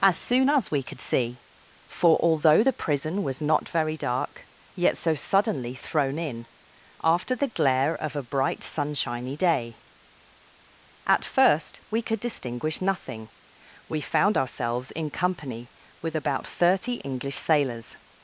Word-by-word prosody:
As 195 Hz, -3 st, +7 dB
soon 260 Hz, +2 st, +4 dB
as 285 Hz, -8 st, +2 dB
we 145 Hz, -2 st, +1 dB
could 130 Hz, -, -10 dB
see 120 Hz, -1 st, +1 dB, 0.4 s
for 165 Hz, -2 st, +3 dB
although 160 Hz, +2 st, +5 dB
the 260 Hz, +1 st, +1 dB
prison 155 Hz, +6 st, -1 dB
was 135 Hz, -1 st, -4 dB
not 155 Hz, +1 st, +1 dB
very 155 Hz, -1 st, -1 dB
dark, 125 Hz, -3 st, -3 dB, 0.3 s
yet 180 Hz, -2 st, +2 dB
so 160 Hz, -2 st, +2 dB
suddenly 190 Hz, -, +1 dB
thrown 140 Hz, +2 st, -1 dB
in, 120 Hz, -8 st, -5 dB, 0.6 s
after 175 Hz, +10 st, +2 dB
the 280 Hz, +2 st, 0 dB
glare 140 Hz, -, +1 dB
of 155 Hz, -1 st, -5 dB
a 135 Hz, -5 st, -5 dB
bright 135 Hz, -1 st, 0 dB
sunshiny 135 Hz, -4 st, -2 dB
day, 135 Hz, -9 st, 0 dB, 1.3 s
at -, -, +3 dB
first 210 Hz, -, +3 dB
we 225 Hz, +2 st, -1 dB
could 225 Hz, -1 st, -2 dB
distinguish 155 Hz, -, -2 dB
nothing 130 Hz, -, -3 dB, 0.6 s
we 155 Hz, -, -1 dB
found 200 Hz, +7 st, +2 dB
ourselves 125 Hz, -1 st, -1 dB
in 160 Hz, -2 st, -4 dB
company 140 Hz, -9 st, -3 dB, 0.3 s
with 165 Hz, -1 st, -4 dB
about 155 Hz, -, -1 dB
thirty 190 Hz, +8 st, +1 dB
English 140 Hz, 0 st, -4 dB
sailors. 130 Hz, -8 st, 0 dB
155 Hz, 140 wpm, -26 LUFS, 130-180 Hz, 1.3 s, As